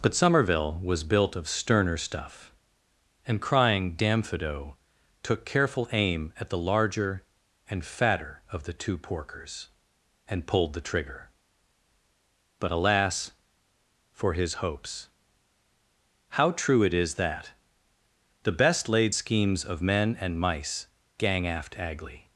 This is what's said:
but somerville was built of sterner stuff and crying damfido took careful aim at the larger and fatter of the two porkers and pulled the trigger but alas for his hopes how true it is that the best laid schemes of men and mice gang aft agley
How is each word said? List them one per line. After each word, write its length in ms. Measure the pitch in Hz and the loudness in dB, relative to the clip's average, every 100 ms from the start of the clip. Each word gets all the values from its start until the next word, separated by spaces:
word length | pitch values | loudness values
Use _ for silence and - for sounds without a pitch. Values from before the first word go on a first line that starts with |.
but 140 | 113 | 2
somerville 640 | - 175 170 101 80 76 82 | 4 6 6 6 2 2 -2
was 200 | 92 87 | -2 -2
built 320 | 80 104 98 | 2 4 4
of 120 | 90 78 | 0 -6
sterner 500 | - - 110 90 82 | -6 2 4 4 -2
stuff 540 | - 90 - - - _ _ _ _ _ _ _ - | -6 -8 -10 -18 -20 _ _ _ _ _ _ _ -4
and 120 | 110 | -4
crying 560 | - 135 120 98 92 82 | 2 4 6 4 0 0
damfido 760 | 107 110 107 82 78 73 71 - _ _ _ _ | 2 2 0 -4 -4 -6 -10 -16 _ _ _ _
took 240 | - 113 | -4 -4
careful 420 | - 139 139 131 117 | 0 0 0 -2 -2
aim 420 | 110 101 82 78 - | 2 2 0 -4 -10
at 100 | - | -6
the 80 | 90 | -4
larger 680 | 85 107 107 107 98 95 _ _ _ _ - | 0 2 2 0 -4 -4 _ _ _ _ -8
and 160 | 95 | -8
fatter 560 | - - 120 90 76 - _ | -8 0 2 2 -4 -16 _
of 120 | 85 | -10
the 100 | 78 | -8
two 240 | 85 - 90 | -8 -6 -6
porkers 680 | - 85 76 - - - - _ _ _ _ _ - | -6 -8 -8 -14 -14 -16 -16 _ _ _ _ _ -8
and 200 | 95 80 | -6 0
pulled 260 | 98 82 | 2 2
the 140 | 78 - | -4 -4
trigger 420 | 87 69 - - _ _ _ _ _ _ _ _ _ _ _ _ _ | -4 -4 -14 -18 _ _ _ _ _ _ _ _ _ _ _ _ _
but 120 | - | -2
alas 600 | 85 98 101 98 - - _ _ _ _ _ _ _ _ | 2 4 4 2 -2 -8 _ _ _ _ _ _ _ _
for 220 | - 101 | -4 -2
his 220 | 85 85 | 0 -2
hopes 540 | - 90 73 - - - _ _ _ _ _ _ _ _ _ _ _ _ | -2 -6 -6 -12 -14 -16 _ _ _ _ _ _ _ _ _ _ _ _
how 220 | - 156 | 2 2
true 300 | 175 - 127 | 2 2 4
it 140 | 101 | 6
is 200 | 87 85 | 2 0
that 360 | - 85 76 - _ _ _ _ _ _ _ _ _ | -2 -4 -4 -12 _ _ _ _ _ _ _ _ _
the 140 | - 85 | -4 4
best 320 | 143 175 - | 2 2 2
laid 260 | 113 110 | 2 2
schemes 520 | - - 110 101 95 | 0 0 2 2 0
of 180 | - 82 | -4 -2
men 340 | 90 101 107 120 | 2 2 2 -2
and 180 | 92 82 | -4 0
mice 480 | 87 76 69 - - _ _ - | 0 -2 -6 -10 -12 _ _ -2
gang 300 | 104 92 87 | 0 0 -2
aft 320 | 82 - - | -4 -6 -8
agley 460 | 85 76 78 65 _ | -8 -8 -12 -16 _